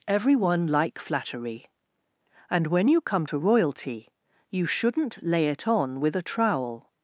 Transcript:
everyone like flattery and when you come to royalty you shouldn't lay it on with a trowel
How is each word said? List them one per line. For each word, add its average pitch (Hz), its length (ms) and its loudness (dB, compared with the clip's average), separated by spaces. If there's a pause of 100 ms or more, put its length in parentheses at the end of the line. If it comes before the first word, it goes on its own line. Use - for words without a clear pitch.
everyone 202 600 2
like 151 300 0
flattery 120 720 -8 (800)
and 170 180 2
when 175 220 4
you 320 120 6
come 170 260 -2
to 143 140 -4
royalty 147 720 0 (420)
you 185 160 0
shouldn't 247 560 -2
lay 170 240 2
it 147 200 -4
on 139 340 0
with 156 140 0
a 180 80 -4
trowel 131 680 -4 (120)